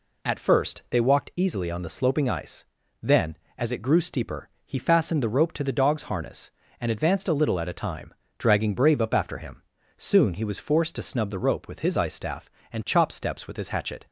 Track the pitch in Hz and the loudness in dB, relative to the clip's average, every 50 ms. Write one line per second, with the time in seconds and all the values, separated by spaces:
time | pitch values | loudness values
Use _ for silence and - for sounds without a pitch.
0 | _ _ _ _ _ 127 113 - - - 175 101 78 - - - _ _ - 120 | _ _ _ _ _ -4 -4 -2 2 4 4 4 4 -2 -6 -8 _ _ 0 0
1 | 117 127 139 143 - - _ - 185 185 127 98 90 85 85 87 90 - - - | 4 4 2 2 0 -4 _ -2 -2 0 0 -2 -2 -2 -4 -4 -4 -4 -4 0
2 | 127 127 131 156 143 120 92 76 - - - - - _ _ _ _ _ _ _ | 0 0 2 2 0 0 -2 -4 -4 -8 -10 -10 -12 _ _ _ _ _ _ _
3 | - 113 143 127 85 78 80 _ _ _ _ - 123 107 123 - 110 127 151 175 | 0 2 2 2 2 -2 -6 _ _ _ _ -6 -4 -4 -4 -4 0 2 2 2
4 | 160 - - 127 110 - 76 73 - _ _ _ _ _ - 127 - - 165 165 | 2 0 -2 -4 -2 -2 -6 -8 -8 _ _ _ _ _ -6 -4 2 4 4 4
5 | 156 - 170 151 123 107 110 131 160 165 _ - 139 135 120 131 131 143 156 151 | 4 2 0 0 0 0 2 2 2 0 _ -4 -4 -2 0 2 2 2 2 -2
6 | - - 101 85 76 - - - - - _ _ _ _ _ _ 120 117 113 104 | -4 -4 -4 -4 -4 -6 -8 -8 -8 -8 _ _ _ _ _ _ -2 -2 -2 2
7 | 151 165 196 190 - 196 160 139 151 123 95 90 82 87 87 - - 95 80 67 | 2 2 2 2 0 0 2 2 2 2 2 0 -2 -4 -4 -4 -4 -4 -4 -6
8 | - - _ _ _ _ _ _ - 117 104 104 110 104 101 117 131 156 156 113 | -10 -14 _ _ _ _ _ _ 4 4 4 4 4 0 2 4 4 4 4 4
9 | 113 107 - 107 - - - 71 80 71 64 - _ _ _ _ _ _ _ _ | 0 0 0 -2 -2 -2 -8 -10 -10 -10 -12 -16 _ _ _ _ _ _ _ _
10 | - - - 196 151 101 85 98 113 104 101 - - - 151 160 165 - - - | -2 4 6 6 6 4 2 -2 -2 -4 -4 -6 -2 0 2 2 2 0 -4 -4
11 | - - - 123 107 101 107 92 104 131 101 80 - - 90 - - 180 170 120 | -4 -2 0 0 -2 -2 -2 -2 0 0 -2 -2 -4 -12 -10 -4 -2 0 0 0
12 | 87 80 - - - 80 73 71 - _ _ _ _ _ - 113 - - - 175 | 0 0 -2 -4 -4 -6 -6 -8 -10 _ _ _ _ _ -8 -6 -6 0 2 2
13 | 165 - - - - 85 73 - - - - - 95 - - 87 - - 69 - | 2 2 0 -2 -2 -2 -4 -4 -10 -10 -8 -6 -6 -2 -4 -4 -4 -4 -10 -10
14 | - _ | -12 _